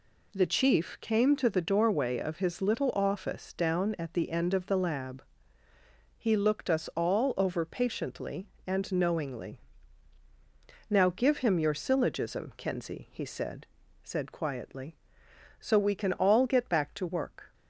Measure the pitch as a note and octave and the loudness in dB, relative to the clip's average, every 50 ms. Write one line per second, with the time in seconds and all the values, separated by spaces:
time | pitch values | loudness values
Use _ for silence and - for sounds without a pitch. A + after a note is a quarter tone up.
0 | _ _ _ _ _ _ - F#3+ F#3 E3+ - - C4 C4+ A#3+ D#3 E3+ - - - | _ _ _ _ _ _ 0 0 0 2 2 2 4 4 4 2 2 -2 -12 -16
1 | - - A3 A3 B3 C#4 D4 - - A3+ - F#3+ E3 - G3 G3+ A3 A3+ G3 D3+ | -6 -2 2 2 4 4 4 4 2 2 2 0 0 2 2 2 4 2 2 2
2 | C3 B2 B2+ - - - D#3+ - F#3+ F3 - - F#3+ G3 A3 - C#4 C4+ - - | 0 0 -2 -2 -4 -6 -4 -2 -2 -2 -2 0 0 0 0 2 0 0 0 2
3 | G3 G3 G3+ - - - - - - - - - E3+ D#3+ E3 F3 F#3+ G#3+ G#3+ - | 0 0 0 -2 -4 -6 -6 -6 -10 -18 -4 -2 -2 0 0 0 0 -2 -2 -4
4 | E3 D#3+ - F3+ E3 - D#3+ E3+ E3+ F3+ F#3+ F#3 F#3 - G3 F#3 F#3 F3 D#3 C3+ | -6 -4 -2 -2 -2 0 -2 -2 0 0 0 -2 0 0 0 0 0 0 -2 -4
5 | C3 C3 B2+ C3+ - _ _ _ _ _ _ _ _ _ _ _ - - - _ | -6 -8 -10 -12 -16 _ _ _ _ _ _ _ _ _ _ _ -20 -20 -20 _
6 | _ _ _ _ _ A3+ A3 G#3 G3+ G#3 G#3+ - - - E3 D#3 - - _ F3+ | _ _ _ _ _ 0 2 4 2 2 0 0 0 0 0 0 -2 -4 _ -2
7 | E3+ E3+ F#3+ G#3+ B3+ C#4 - - F#3+ F#3 F3+ F3 E3 - - - B3 A#3+ - - | 0 2 2 2 2 0 0 0 0 0 0 -2 -4 -4 -2 -2 -2 -2 0 -4
8 | E3 C3 - - C3 B2+ B2 E3 G3+ - _ _ - - F#3+ F#3+ G3 - F#3+ F3+ | -6 -6 -6 -8 -8 -6 -6 -8 -10 -12 _ _ -6 -4 -2 -2 -2 0 0 0
9 | F3+ F3 E3+ E3 D3 C3+ C3 A2 F#2 G#2 - - - - - - - - - - | 2 2 0 0 -2 -4 -6 -8 -8 -10 -12 -14 -18 -20 -20 -20 -20 -20 -20 -20
10 | _ - - - - - - - - - _ - - - - - - _ G#3 G3+ | _ -20 -20 -20 -20 -20 -20 -20 -20 -20 _ -20 -20 -20 -20 -20 -6 _ 2 4
11 | F#3 F#3 F3+ - A#3 C#4+ D4 - - A3+ F#3 E3+ D#3 D#3 D3 - - - C4 C4+ | 4 4 2 2 2 2 2 4 2 2 2 4 2 2 0 0 0 0 2 2
12 | B3 D#3+ - - B2 A2 - G#2+ - - - - - D3+ - B2+ - - - - | 2 0 0 -2 -4 -4 -4 -6 -6 -8 -12 -6 -6 -4 -4 -4 -6 -8 -10 -10
13 | - - - - D3 - - - B2 - - C3 - _ _ _ - _ - - | -12 -14 -8 -8 -8 -8 -6 -6 -6 -6 -6 -12 -16 _ _ _ -20 _ -20 -20
14 | _ - - D#3+ C#3 C#3 - - E3 D3 C3+ B2+ F#2 - - C3+ C3 D#3+ - _ | _ -6 -6 -6 -6 -6 -8 -6 -6 -4 -4 -6 -10 -10 -12 -12 -12 -12 -14 _
15 | _ _ _ _ - - - - - - - _ - - A3 G#3 G3 G#3 G#3 - | _ _ _ _ -20 -20 -20 -20 -20 -20 -20 _ -2 2 2 4 4 2 0 0
16 | - F#3+ F3+ - F#3 G3 G#3+ A#3+ C4 A#3+ C4+ B3 - - F3 D#3 D3 - - - | 0 -2 0 2 4 4 4 4 4 2 2 0 0 2 0 0 0 -2 -6 -6
17 | F#3+ E3 F3+ E3 - - _ - - - _ _ _ | -6 -4 -2 -4 -4 -6 _ -20 -20 -20 _ _ _